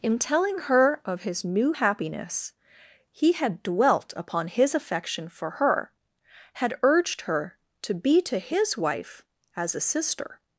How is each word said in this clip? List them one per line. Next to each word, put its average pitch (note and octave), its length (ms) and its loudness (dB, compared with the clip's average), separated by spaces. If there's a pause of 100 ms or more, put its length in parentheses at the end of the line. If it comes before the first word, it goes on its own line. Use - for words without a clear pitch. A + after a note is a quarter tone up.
In A3 160 0
telling F#4 420 0
her C4+ 460 4
of F3+ 180 -6
his F3+ 220 -6
new G#3+ 280 2
happiness F3+ 800 -4 (580)
he E4 220 2
had A3+ 280 -2
dwelt G3 540 2
upon E3+ 320 -4
his C4 260 2
affection E3+ 540 -4
for - 240 -8
her, - 400 0 (640)
had - 280 -4
urged D#4+ 400 2
her D#3 360 -4 (240)
to - 120 -4
be C#4+ 280 4
to B3 160 -4
his F#4 400 -2
wife D3 460 -4 (320)
as F3 200 -2
a - 40 -4
sister. - 600 -4 (200)